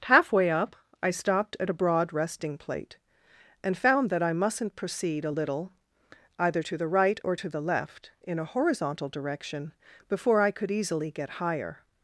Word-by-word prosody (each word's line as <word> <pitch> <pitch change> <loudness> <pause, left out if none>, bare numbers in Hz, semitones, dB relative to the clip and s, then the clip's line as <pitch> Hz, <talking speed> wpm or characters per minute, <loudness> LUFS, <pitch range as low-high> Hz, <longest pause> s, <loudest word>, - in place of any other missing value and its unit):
Halfway 230 - +8
up, 160 0 0 0.3
I 185 - +4
stopped 200 +3 0
at 190 - -2
a - - +2
broad 170 -1 +2
resting 155 -1 -3
plate; - - -8 0.7
and 190 -1 0
found 260 +3 +5
that 175 -2 +1
I 170 -1 +2
mustn't 210 +3 -1
proceed 175 -4 -3
a 155 - -2
little, 155 +4 -3 0.7
either 175 -1 +2
to 165 +1 -5
the 165 -1 -2
right 190 +4 +4
or 180 -1 0
to 180 +1 -5
the 155 -1 -5
left, 170 +2 -3
in 175 -2 -4
a 160 - -3
horizontal 170 - -1
direction, 145 +1 -7 0.4
before 210 +2 +4
I 205 0 +5
could 200 0 -5
easily 170 -7 -1
get 145 +2 -8
higher. 170 -3 -3
175 Hz, 175 wpm, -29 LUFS, 155-200 Hz, 0.7 s, Halfway